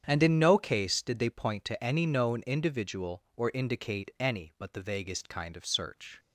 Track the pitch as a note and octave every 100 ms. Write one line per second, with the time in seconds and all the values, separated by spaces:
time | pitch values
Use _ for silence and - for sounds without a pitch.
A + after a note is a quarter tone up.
0 | - D3 D#3+ D#3+ D#3+ G3+ - G#2+ F#2+ -
1 | - A#2 A#2+ - A2+ G#2 - A2 A#2+ D#3
2 | E3 C3+ A#2+ A#2+ - C#3 D#3+ C3 G2 G2
3 | F2+ F2+ _ - A#2 C3 B2+ - - G2+
4 | G2 _ C3 G#2+ D#2 _ G2 - F#2+ G2+
5 | F#2 F2+ - - E2+ E2+ - - E2+ -
6 | - - _